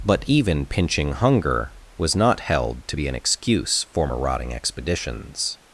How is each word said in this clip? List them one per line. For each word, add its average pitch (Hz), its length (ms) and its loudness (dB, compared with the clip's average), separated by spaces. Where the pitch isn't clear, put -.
But - 240 2
even 101 380 2
pinching 80 480 0
hunger 73 600 2
was 82 180 0
not 110 240 4
held 60 480 -2
to - 100 -6
be 71 140 -2
an 64 80 -2
excuse - 760 0
for 78 160 0
marauding 62 480 -2
expeditions. - 1040 -6